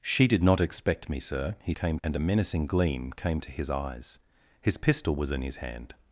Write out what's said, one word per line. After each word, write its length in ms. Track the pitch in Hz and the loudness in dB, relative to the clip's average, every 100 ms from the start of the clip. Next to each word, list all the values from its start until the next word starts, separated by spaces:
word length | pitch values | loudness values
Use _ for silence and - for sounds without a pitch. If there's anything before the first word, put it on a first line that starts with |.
"She 260 | - - 127 | -4 2 4
did 140 | 104 | 6
not 180 | 92 92 | 6 6
expect 500 | 85 - - 82 - | 4 0 0 0 -4
me, 100 | 69 | -6
sir," 360 | - 67 73 107 | -4 -4 -4 -4
he 100 | - | -4
came, 280 | 82 87 80 | -2 0 0
and 140 | 85 73 | -2 -2
a 40 | |
menacing 460 | 80 104 92 87 73 | 2 2 2 0 0
gleam 460 | 90 87 65 65 | 2 2 0 -8
came 280 | - 87 80 | -6 -2 -2
to 100 | - | -4
his 200 | 67 69 | -8 -4
eyes. 480 | 69 69 60 - - _ _ _ _ | -4 -6 -10 -14 -16 _ _ _ _
His 180 | 107 - | -2 0
pistol 360 | - 147 - | 0 2 0
was 160 | 71 71 | -2 -2
in 120 | 69 | -2
his 160 | 65 - | -4 -8
hand. 360 | 62 58 60 - _ | -10 -10 -14 -20 _